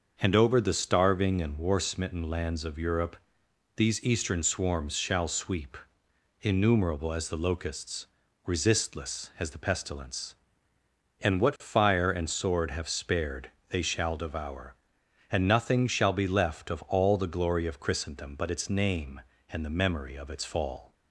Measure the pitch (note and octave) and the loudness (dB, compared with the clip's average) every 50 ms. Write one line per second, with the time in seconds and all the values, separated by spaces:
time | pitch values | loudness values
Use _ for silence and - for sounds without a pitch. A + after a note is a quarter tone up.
0 | _ _ _ - - G2+ F2+ G#2+ A2+ A#2 B2+ B2 G#2 F#2+ E2+ - - - - F2+ | _ _ _ 0 2 4 6 6 6 6 6 4 2 2 0 -2 0 2 4 6
1 | F#2 G2 F#2+ F2+ G2 F#2+ F#2+ F2+ E2 D2+ D2+ D2+ E2 F2+ G2 F#2 - - - - | 6 6 4 4 2 0 2 0 -2 -4 -4 -4 0 0 2 2 0 -2 -4 -4
2 | F#2 - F2 E2+ E2 D#2 E2 E2 E2 E2 E2 D#2 D2+ D#2+ D2 E2 E2 E2+ E2+ E2 | -6 -4 -4 -6 -4 -4 -4 -2 -2 -2 -4 -4 -6 -8 -6 -4 -2 -2 0 0
3 | E2+ E2+ - - _ _ _ _ _ _ _ _ _ _ _ - A2 A2+ G#2+ - | -2 -2 -6 -14 _ _ _ _ _ _ _ _ _ _ _ 2 2 2 2 0
4 | - B2 A#2 A2 - - F#2+ E2+ E2 - - - F#2 F#2 F2 E2 D2+ D2 - - | 0 0 0 0 0 -2 -2 0 0 -2 -2 0 0 0 0 0 -2 -4 -6 -6
5 | - - F#2+ F2+ E2+ D#2 - - - - F#2+ E2 C#2+ - - - - _ _ _ | -2 0 0 0 0 0 -4 -6 -4 -4 -4 -4 -4 -10 -16 -20 -20 _ _ _
6 | _ _ _ _ _ _ _ _ - A2 F#2+ F#2+ G2+ A2 A#2+ A2 F#2 E2+ D2+ C#2+ | _ _ _ _ _ _ _ _ -2 0 2 4 4 4 4 4 2 0 -2 -2
7 | D#2 D#2+ D#2+ E2 D#2+ - E2+ D#2+ E2+ F#2 F2+ E2+ - D#2+ D2 - - - - - | -4 -4 -2 -4 -4 -4 -4 -2 0 0 0 0 -4 -8 -8 -8 -12 -10 -12 -12
8 | - _ _ _ _ _ _ _ _ - F2 D#2+ D#2 G#2+ A2 - - - - D2+ | -12 _ _ _ _ _ _ _ _ -2 -2 2 4 4 4 2 0 -4 -8 -10
9 | - - - - - - - - F2+ D#2+ - - - G2 F#2 - - - D2+ C#2+ | -10 -10 -10 -10 -12 -16 -8 -8 -8 -6 -6 -6 -2 -2 -2 -2 -4 -10 -10 -10
10 | C#2 C2 - - - - - _ _ _ _ _ _ _ _ _ _ _ _ _ | -10 -10 -10 -12 -12 -12 -16 _ _ _ _ _ _ _ _ _ _ _ _ _
11 | _ _ _ _ - G#2+ F#2+ F2+ G#2 C#3 C#3 - - - - A2+ G#2 G#2 F#2+ F2 | _ _ _ _ 2 2 4 6 4 2 2 0 -16 2 4 6 6 6 6 4
12 | F2 F#2 F#2 F2+ E2 - - - - F#2+ F2+ E2+ E2 D2 C#2+ D#2+ D#2 - - - | 2 2 2 0 -2 -4 -4 -2 0 0 2 2 0 -2 -4 -6 -6 -6 -6 -8
13 | - - F#2 E2+ D#2 C#2+ C2+ C2+ - - _ _ _ _ - F#2 E2 - - - | -2 -2 0 0 0 -4 -6 -10 -12 -16 _ _ _ _ -4 -2 -2 -2 -2 -2
14 | E2+ E2 E2 D#2+ E2+ D#2+ D2+ D#2 D2+ C#2 C2+ B1+ - - - _ _ _ _ _ | -2 -2 -2 -4 -6 -6 -6 -6 -6 -6 -10 -10 -14 -16 -20 _ _ _ _ _
15 | _ _ _ _ _ _ - G2 F#2+ F#2+ A2 A#2+ - - C3 B2 B2+ A#2 - - | _ _ _ _ _ _ 0 2 4 4 4 4 4 2 2 2 2 0 2 2
16 | A2 G2 F#2 G2+ G2 F2+ F#2 G2+ F2+ D#2+ D#2+ - - - E2+ D#2 - - F#2+ F#2+ | 2 2 4 2 0 2 4 4 4 2 0 -6 -6 -8 -6 -6 -4 0 2 4
17 | F#2 G2 G#2 F#2+ F#2+ E2+ E2 F2 F2 E2+ F2 E2+ E2+ E2 D#2+ - - - F2+ - | 4 4 4 2 0 -2 0 0 0 2 2 0 0 -2 -6 -4 -4 -2 -2 -2
18 | - E2 C#2+ - C#2+ C#2 C#2 C#2+ E2+ E2 F2 - - - G2 G2 G2+ G2 F#2 E2 | -4 -8 -10 -10 -12 -12 -6 -6 -4 -4 -2 -6 -4 -2 0 0 2 0 0 -2
19 | D2 C2+ C2+ C2+ - _ _ _ _ _ - E2+ D#2 D2+ D#2 F2 F#2+ F#2+ E2+ D2+ | -6 -8 -12 -16 -18 _ _ _ _ _ -8 -6 -6 -4 0 0 2 0 0 -2
20 | C2+ C2+ C#2 C2+ C2+ C#2+ C#2+ - - - - E2+ D2+ C2+ B1+ - - - _ _ | -6 -10 -12 -12 -10 -12 -10 -10 -10 -4 -2 -2 -2 -2 -6 -10 -14 -20 _ _
21 | _ _ | _ _